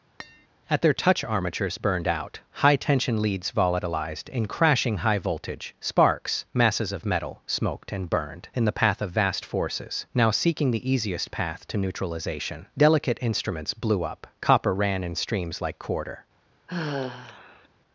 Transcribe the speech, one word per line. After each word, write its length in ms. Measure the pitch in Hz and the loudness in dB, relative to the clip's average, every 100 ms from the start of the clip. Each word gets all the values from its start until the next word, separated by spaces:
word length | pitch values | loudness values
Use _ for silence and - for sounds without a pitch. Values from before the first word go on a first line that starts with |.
| _ _ - - _ _ _ | _ _ -20 -20 _ _ _
At 140 | 151 | 4
their 140 | 160 | 4
touch 280 | 139 - 185 | 4 4 2
armatures 540 | 120 107 90 - 95 | 2 0 0 -2 -4
burned 320 | - 104 90 85 | 0 0 2 0
out, 320 | 82 - - _ | 0 -4 -12 _
high 240 | - 147 147 | 2 4 4
tension 440 | - 135 - 113 | 2 2 2 2
leads 280 | 107 95 - | 2 0 -2
volatilized 800 | - 92 90 87 80 78 80 - | 2 2 2 0 -2 -4 -8 -6
in 160 | 131 | -4
crashing, 520 | 107 - 160 139 123 98 | -4 2 2 4 0 0
high 200 | 110 104 | 2 2
voltage 580 | 92 80 - 71 - _ | 0 -2 -4 -8 -10 _
sparks, 640 | - - 147 78 - - - | -2 4 4 4 -4 -6 -4
masses 400 | 123 117 - 98 | 4 4 4 -4
of 120 | 95 | -4
metal 360 | 104 90 76 - | -2 -2 -2 -10
smoked 460 | - - 101 71 - | -8 -2 -2 -2 -6
and 180 | 98 90 | -6 0
burned 380 | 90 76 - - | -2 -2 -10 -8
in 100 | 127 | 0
the 80 | 110 | 0
path 300 | - 110 - | 4 2 2
of 100 | 95 | -2
vast 320 | 92 98 - | 0 0 -2
forces 600 | - 101 82 - - - - | -4 -2 -2 -4 -8 -10 -4
now 180 | 127 113 | 2 2
seeking 400 | - 170 - 139 | 2 0 2 0
the 180 | 113 127 | 0 0
easiest 420 | 131 110 87 - | 0 0 -4 -4
path 360 | - 85 80 - | -4 -4 -4 -4
to 100 | 107 | -2
neutralization, 880 | 95 - 90 82 87 78 - 78 87 - | -2 -2 -4 -4 -4 -6 -6 -10 -10 2
delicate 400 | 147 160 - - | 4 4 0 0
instruments 520 | 120 107 - 80 78 | 0 0 -2 -4 -6
blew 300 | - 110 98 | -4 0 0
up, 220 | 82 - - _ | 0 -6 -16 _
copper 340 | - 131 107 | 2 4 4
ran 300 | 95 101 95 | 2 0 0
in 120 | 90 | -2
streams 440 | 85 - 101 85 82 | -4 -2 -2 -2 -4
like 200 | 82 - | -6 -6
quarter. 440 | - 85 78 - _ _ _ _ - 175 156 139 131 123 - - - - _ _ _ | -4 -4 -4 -10 _ _ _ _ -8 -6 -4 -4 -6 -8 -16 -20 -20 -20 _ _ _